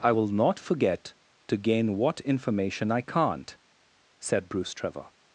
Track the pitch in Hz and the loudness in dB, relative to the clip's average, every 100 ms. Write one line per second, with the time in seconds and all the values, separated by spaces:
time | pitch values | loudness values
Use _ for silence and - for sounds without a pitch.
0 | 120 113 107 101 135 196 - 156 107 87 | 4 4 2 4 2 2 -4 2 2 0
1 | - _ _ _ - 107 107 113 113 98 | -6 _ _ _ -4 0 2 2 2 2
2 | 131 165 139 135 131 101 98 - 110 117 | 0 0 -2 -2 0 0 -2 -2 -2 -2
3 | - 170 143 73 67 - _ _ _ _ | -2 0 0 -2 -10 -20 _ _ _ _
4 | _ _ - 107 92 98 90 - 90 73 | _ _ -2 -2 0 -4 -4 -6 -8 -8
5 | - _ _ | -16 _ _